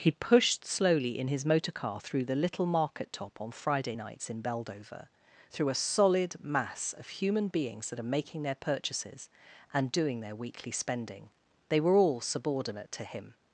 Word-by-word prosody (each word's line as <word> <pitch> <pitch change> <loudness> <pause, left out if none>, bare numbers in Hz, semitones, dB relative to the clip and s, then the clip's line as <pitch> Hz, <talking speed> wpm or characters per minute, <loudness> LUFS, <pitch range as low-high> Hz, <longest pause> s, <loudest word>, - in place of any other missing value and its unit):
He 165 - +6
pushed 230 +10 +5
slowly 155 - +2
in 130 - -2
his 140 +1 -2
motor 160 +2 +3
car - - -5
through 135 -3 -2
the 130 +2 -1
little 180 +4 +1
market 165 -3 0
top 100 +1 -10
on 110 +2 -7
Friday 130 -2 -1
nights 110 0 -9
in 115 -1 -7
Beldover, 115 -4 -7 0.5
through 150 - 0
a - - +1
solid 185 - +4
mass 140 -3 -1
of - - -15
human 205 +2 0
beings 125 - -3
that 120 - -8
are - - -10
making 145 +5 -3
their 135 -1 -2
purchases 140 0 -4 0.4
and 135 -3 0
doing 145 -8 +1
their 105 -1 -9
weekly 120 +1 -9
spending. 115 -7 -4 0.4
They 155 - +5
were 175 +5 +5
all 175 -11 +6
subordinate 130 -5 -3
to - - -7
him. - - -12
140 Hz, 175 wpm, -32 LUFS, 120-165 Hz, 0.5 s, He